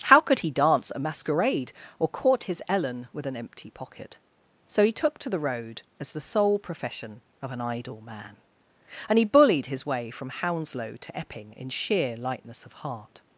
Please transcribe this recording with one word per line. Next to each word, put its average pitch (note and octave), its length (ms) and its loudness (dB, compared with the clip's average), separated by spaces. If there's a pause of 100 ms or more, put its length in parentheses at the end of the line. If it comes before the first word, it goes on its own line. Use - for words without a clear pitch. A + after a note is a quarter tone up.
How C#4 160 10
could D4 200 2
he D#3 140 -2
dance D3 440 4
a - 40 -4
masquerade D#3 720 -2 (260)
or D#3+ 80 0
court - 380 2
his - 240 -4
Ellen B2+ 440 -2
with C#3+ 140 -6
an C3 100 -4
empty - 320 -10
pocket? - 500 -14 (480)
So - 160 2
he A3 80 6
took - 280 -2
to - 100 -6
the F#3+ 100 -2
road A#2+ 440 -6 (160)
as - 120 -8
the D3+ 100 -6
sole G#3 380 2
profession A#2 640 -8 (200)
of C3 100 -8
an B2 100 -6
idle A#2+ 400 -6
man, G#2+ 360 -14 (720)
and A3+ 100 6
he A#3 60 6
bullied G#3+ 420 6
his C3 180 -4
way B2 260 -4
from C3 180 -10
Hounslow C3+ 720 -4
to - 160 -12
Epping G#2+ 360 -12
in C3 160 -10
sheer C3+ 480 0
lightness A#2+ 480 -6
of A#2 80 -20
heart. A#2 480 -10 (160)